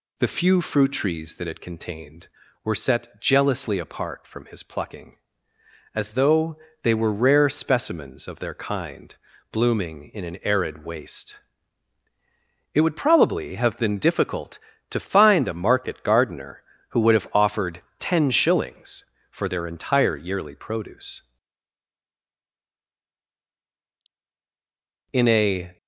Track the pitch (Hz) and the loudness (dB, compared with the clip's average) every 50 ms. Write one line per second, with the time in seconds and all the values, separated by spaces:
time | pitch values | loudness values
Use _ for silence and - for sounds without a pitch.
0 | _ _ _ _ 127 117 - - 170 180 190 180 165 - - 147 139 135 139 - | _ _ _ _ -2 -2 0 0 2 4 4 4 2 0 2 2 2 2 2 -2
1 | - 95 85 80 80 80 - - 90 85 80 - - 90 87 82 - - 80 80 | -4 -4 -4 -4 -8 -12 -8 -8 -6 -6 -6 -8 -10 -10 -10 -10 -8 -10 -10 -10
2 | 80 71 78 82 - _ _ _ _ _ _ _ _ 110 110 - - - 120 120 | -12 -16 -18 -20 -20 _ _ _ _ _ _ _ _ -4 -4 -2 0 0 0 0
3 | - _ _ _ - - 131 139 139 139 127 - - - 104 92 82 _ - - | -2 _ _ _ 0 2 2 4 4 2 0 -2 -2 -2 -2 -2 -2 _ -6 -6
4 | 95 82 71 - _ - - - 78 - - - - _ - 101 87 - - - | -6 -6 -6 -12 _ -16 -16 -16 -16 -14 -16 -16 -16 _ -6 -6 -6 -6 -10 -16
5 | - - _ _ _ _ _ _ _ _ _ _ _ _ _ _ _ _ _ 113 | -16 -18 _ _ _ _ _ _ _ _ _ _ _ _ _ _ _ _ _ -6
6 | 104 - - 127 135 147 156 160 160 165 156 - - _ _ _ - 117 113 110 | -6 -2 0 2 4 4 4 4 2 -2 -6 -12 -18 _ _ _ 0 0 2 2
7 | 113 110 104 104 120 131 143 147 147 139 - - - - 135 120 - - - 82 | 2 0 0 2 4 4 6 6 4 2 0 -4 0 0 0 0 2 -4 -4 -6
8 | 71 67 65 71 - - 85 - 90 85 78 - - - 104 95 87 76 65 - | -8 -12 -12 -12 -10 -10 -8 -8 -8 -8 -8 -10 -8 -6 -6 -6 -6 -8 -10 -14
9 | 73 - - _ _ _ _ _ _ _ - 110 120 120 117 107 92 82 80 73 | -18 -20 -20 _ _ _ _ _ _ _ -2 0 2 2 2 0 -2 -6 -8 -12
10 | 73 - - 107 90 85 87 98 - 104 104 98 87 80 78 78 76 85 82 78 | -16 -12 -10 -8 -8 -8 -8 -6 -2 0 0 0 0 -4 -6 -10 -10 -8 -8 -8
11 | 73 - - - - - - - _ _ _ _ _ _ _ _ _ _ _ _ | -8 -10 -10 -10 -10 -12 -16 -20 _ _ _ _ _ _ _ _ _ _ _ _
12 | _ _ _ _ _ _ _ _ _ _ _ _ _ _ _ 147 160 160 151 - | _ _ _ _ _ _ _ _ _ _ _ _ _ _ _ 2 2 2 0 -2
13 | - 285 330 320 233 131 101 82 78 73 90 98 123 117 98 - 117 104 104 98 | 2 4 6 6 4 4 2 -4 -4 -6 -4 0 -2 -2 0 0 -2 -2 -2 0
14 | 127 160 - - 160 - - 85 73 - - - _ - _ _ _ _ - 107 | 0 0 2 2 -2 -2 -2 -8 -8 -10 -16 -20 _ -20 _ _ _ _ -6 -6
15 | - - - 196 214 214 202 170 123 92 82 85 90 107 127 123 - - - - | -6 2 4 6 6 6 6 4 2 0 -2 0 2 2 2 2 2 -6 -10 -4
16 | _ 101 107 117 127 113 85 69 69 69 - - _ _ _ _ _ _ - 120 | _ 2 4 4 4 0 -4 -10 -10 -12 -14 -18 _ _ _ _ _ _ 0 2
17 | 110 113 113 107 - - - 104 104 104 - 113 95 90 85 - _ _ _ _ | 4 6 4 4 2 2 4 4 4 4 2 -2 -4 -4 -6 -10 _ _ _ _
18 | - - 180 170 151 139 123 - - 160 185 143 78 64 - - - - - - | -4 0 2 2 2 2 2 2 2 2 2 2 0 -4 -10 -16 -14 -12 -12 -12
19 | _ _ _ _ _ _ _ - 101 92 92 87 85 85 82 80 - - 139 139 | _ _ _ _ _ _ _ -6 -4 -2 -2 -4 -4 -6 -8 -10 -2 0 2 2
20 | 131 95 80 71 80 87 98 95 80 73 71 _ - - 110 113 101 - 73 _ | 2 2 0 -4 -6 -6 -6 -4 -6 -8 -12 _ -8 -6 -6 -6 -6 -8 -10 _
21 | - - - - _ _ _ _ _ _ _ _ _ _ _ _ _ _ _ _ | -10 -10 -10 -12 _ _ _ _ _ _ _ _ _ _ _ _ _ _ _ _
22 | _ _ _ _ _ _ _ _ _ _ _ _ _ _ _ _ _ _ _ _ | _ _ _ _ _ _ _ _ _ _ _ _ _ _ _ _ _ _ _ _
23 | _ _ _ _ _ _ _ _ _ _ _ _ _ _ _ _ _ _ _ _ | _ _ _ _ _ _ _ _ _ _ _ _ _ _ _ _ _ _ _ _
24 | _ _ _ _ _ _ _ _ _ _ _ _ _ _ _ _ _ _ _ _ | _ _ _ _ _ _ _ _ _ _ _ _ _ _ _ _ _ _ _ _
25 | _ _ - 127 120 117 113 110 107 104 95 92 90 90 - _ _ | _ _ 0 2 4 4 4 4 4 2 0 -2 -6 -10 -14 _ _